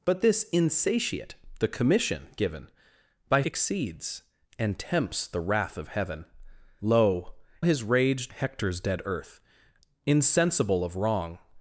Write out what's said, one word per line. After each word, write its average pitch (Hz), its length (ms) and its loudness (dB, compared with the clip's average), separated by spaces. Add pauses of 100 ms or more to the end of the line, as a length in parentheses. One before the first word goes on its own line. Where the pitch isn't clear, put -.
But 185 160 2
this 220 280 4
insatiate, - 840 0 (240)
the 110 80 2
commission 113 680 0
given 80 340 -4 (600)
By 139 160 4
exceeds, 156 800 -4 (360)
and 107 200 0
tempts - 480 -2
the 87 140 -4
wrath 98 360 -2
of 82 120 -10
heaven: 82 360 -4 (560)
Lo, 104 540 2 (260)
his 156 220 2
rage 127 460 2
Hector's 95 500 -4
dead 92 240 -2
earth, - 360 -8 (680)
insensible 143 800 2
of 85 100 -8
wrong! 92 440 -2 (220)